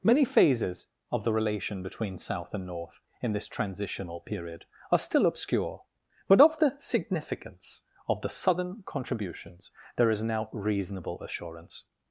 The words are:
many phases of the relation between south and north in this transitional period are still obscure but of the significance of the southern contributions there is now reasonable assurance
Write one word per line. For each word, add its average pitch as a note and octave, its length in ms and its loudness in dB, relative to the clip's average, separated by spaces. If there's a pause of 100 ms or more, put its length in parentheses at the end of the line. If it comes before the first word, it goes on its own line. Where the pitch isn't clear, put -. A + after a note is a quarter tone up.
many B3+ 220 6
phases A#2 600 2 (240)
of A2 120 0
the A2 100 2
relation G#2+ 500 -2
between F#2+ 340 -4
south F2+ 380 -4
and F#2+ 100 -4
north E2+ 360 -8 (200)
in A2+ 120 0
this G#2 140 -2
transitional F#2+ 720 -6
period E2+ 460 -6 (260)
are F3 60 4
still A#3 300 2
obscure F#2+ 560 0 (440)
but G3 140 8
of D#4+ 160 8
the D4 220 4
significance - 1040 -4 (260)
of G#2+ 120 0
the G#2 80 -4
southern F3+ 560 0
contributions F#2 880 -6 (260)
there A#2 120 4
is G#2+ 140 0
now A2 280 -2
reasonable G2 720 -2
assurance E2+ 640 -8 (240)